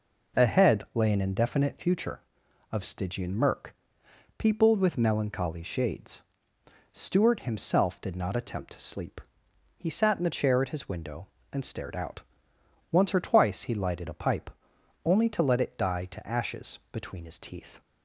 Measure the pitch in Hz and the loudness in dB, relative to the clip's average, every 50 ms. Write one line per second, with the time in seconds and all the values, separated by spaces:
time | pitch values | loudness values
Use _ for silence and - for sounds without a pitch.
0 | _ _ _ _ _ _ _ 123 127 104 - 185 196 151 113 101 - _ _ 117 | _ _ _ _ _ _ _ 2 2 4 6 6 6 6 6 2 -2 _ _ 2
1 | 110 107 104 98 95 95 95 - 113 - - 139 139 143 - - - 175 185 - | 2 2 2 2 0 0 2 0 0 0 2 0 0 0 -2 -2 -2 -2 0 0
2 | - - 64 - _ _ _ _ _ _ _ _ _ _ - 104 - - - - | -2 -8 -8 -10 _ _ _ _ _ _ _ _ _ _ -6 -4 -4 -4 -4 -4
3 | 101 90 - - 90 90 95 107 135 135 - - - - - _ _ _ _ _ | -4 -4 -4 -4 -4 -2 0 2 2 2 0 -2 -8 -20 -20 _ _ _ _ _
4 | _ _ - - _ _ _ _ - 220 214 214 220 226 226 202 190 180 - 127 | _ _ -20 -20 _ _ _ _ 0 0 4 4 4 4 6 4 2 0 2 2
5 | 117 110 107 107 107 104 - - 90 85 82 85 82 - - 127 127 104 71 - | 2 2 2 2 0 -2 -2 -2 -2 -2 -2 -6 -10 -6 -2 -2 0 0 -2 -4
6 | - - - - _ _ _ _ _ _ _ _ _ - - - _ _ _ - | -8 -10 -10 -10 _ _ _ _ _ _ _ _ _ -20 -20 -20 _ _ _ -10
7 | - - - 196 214 233 233 226 - 135 113 101 - - - 143 104 90 - _ | -8 0 2 4 4 4 2 2 -2 -4 -2 -2 0 2 4 4 2 2 -2 _
8 | - 98 87 90 90 90 104 120 120 - - 82 69 - - - - - - 101 | -8 -6 -4 -2 -2 -2 -2 -2 -4 -4 -8 -8 -8 -10 -12 -8 -8 -6 -6 -6
9 | 87 - _ - - _ _ _ _ _ _ _ _ _ _ _ - 165 - - | -8 -8 _ -16 -18 _ _ _ _ _ _ _ _ _ _ _ -6 -4 0 2
10 | 214 214 208 190 175 175 - - - 135 127 127 135 - - 147 - - 95 85 | 2 2 2 2 -2 -2 0 2 2 4 4 4 2 0 -4 -8 -6 -6 -6 -6
11 | 80 80 76 80 95 _ _ _ _ _ - 135 127 - - - 73 - - 90 | -6 -8 -10 -10 -12 _ _ _ _ _ -6 -4 -4 -2 -4 -4 -6 -6 -4 -6
12 | 87 65 - - - _ _ _ _ _ _ _ _ _ _ _ _ _ - 175 | -6 -6 -8 -14 -20 _ _ _ _ _ _ _ _ _ _ _ _ _ 2 2
13 | 196 - - 185 - - - 214 139 104 98 - - - 117 104 95 92 90 85 | 2 4 0 -2 0 4 6 6 6 6 2 -2 -2 -2 -2 0 0 -2 -2 -2
14 | 85 82 80 _ - 135 113 85 - - - _ _ _ _ _ _ _ _ _ | -6 -8 -8 _ -2 0 0 0 -4 -12 -18 _ _ _ _ _ _ _ _ _
15 | _ 165 185 214 226 226 - - 156 131 123 123 127 - _ - 104 92 90 90 | _ 2 2 2 2 0 0 0 2 2 2 2 0 -4 _ -2 -2 0 0 -2
16 | 92 90 - - - - 117 120 110 - - - - - - - _ _ - 117 | -4 -6 -10 -12 -8 -4 -2 -2 -2 -4 -8 -8 -10 -12 -12 -14 _ _ -10 -10
17 | - - - 90 82 82 - - - - - 87 - - - - _ _ _ _ | -8 -8 -10 -10 -10 -10 -10 -12 -10 -12 -12 -12 -12 -16 -20 -20 _ _ _ _